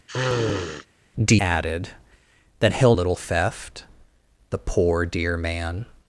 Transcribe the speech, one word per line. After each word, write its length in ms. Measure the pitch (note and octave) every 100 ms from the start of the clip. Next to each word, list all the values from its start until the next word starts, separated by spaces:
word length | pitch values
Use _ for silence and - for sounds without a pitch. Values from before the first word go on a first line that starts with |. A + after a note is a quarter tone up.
| - B2+ C3 B2 A2+ G2 E2+ D2+ - _ _ -
"Do 140 | G#2+ G#2+
added, 520 | F#2 E2 D#2 E2 - - _ _ _ _ _ _
"that 160 | A2
he'll 200 | - B2+
little 240 | A2+ F2+
theft, 720 | F2 - E2+ F#2 - - - - - - _ _ _ _
the 80 | -
poor 480 | - - F2 E2+ E2+
dear 320 | E2+ E2+ E2+
man?" 480 | E2 E2+ E2 F2 A#2+ -